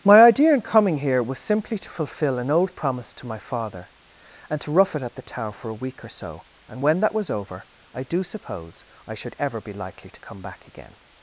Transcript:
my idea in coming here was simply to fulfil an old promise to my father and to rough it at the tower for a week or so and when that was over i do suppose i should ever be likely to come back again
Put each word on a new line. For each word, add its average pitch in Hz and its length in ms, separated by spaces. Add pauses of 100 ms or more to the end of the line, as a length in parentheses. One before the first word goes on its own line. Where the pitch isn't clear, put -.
my 208 200
idea 262 280
in 262 100
coming 208 360
here 131 240
was 123 160
simply 208 400
to - 120
fulfil 139 500
an 123 100
old 175 260
promise 127 380
to - 140
my 110 100
father 104 540 (580)
and 151 120
to 156 100
rough 180 240
it 139 80
at 120 140
the - 40
tower 110 300
for - 160
a 110 80
week 123 300
or 110 40
so 82 360 (240)
and 127 160
when 160 180
that 208 140
was 208 160
over 101 340 (300)
i 127 80
do 170 220
suppose 87 600 (220)
i 110 80
should - 240
ever 120 220
be 104 120
likely 95 380
to - 100
come 98 220
back 92 240
again - 300 (280)